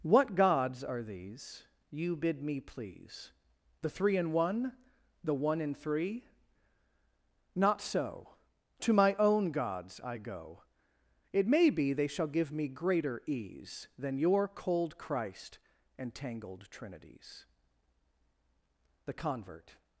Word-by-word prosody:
What 225 - +6
Gods 140 -9 +4
are 120 -2 -4
these 105 +3 -12 0.3
You 170 +4 -2
bid 165 -2 -1
me 145 -1 -3
please? 115 -7 -13 0.5
The 155 - -2
Three 195 +5 +2
in 170 -3 0
One, 195 +11 +1 0.5
the 155 -3 +1
One 155 +3 0
in 145 -2 -3
Three? 165 - -3 1.3
Not 195 +3 +3
so! - - -4 0.5
To 230 - +3
my 200 -1 +7
own 210 -3 +4
Gods 95 - -4
I 120 -1 -6
go. 105 - -12 0.7
It 195 0 +3
may 310 +8 +7
be 145 - +1
they 145 +1 +1
shall 145 +3 -2
give 155 0 -1
me 150 0 -2
greater 145 -2 -1
ease 120 -10 -7
Than 135 +1 -4
your 190 +7 +4
cold 170 -4 -2
Christ - - -6 0.4
and 125 -3 -8
tangled 105 -7 -10
Trinities. - - -16 1.6
The - - -6
Convert. - - -7
155 Hz, 125 wpm, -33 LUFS, 130-190 Hz, 1.6 s, my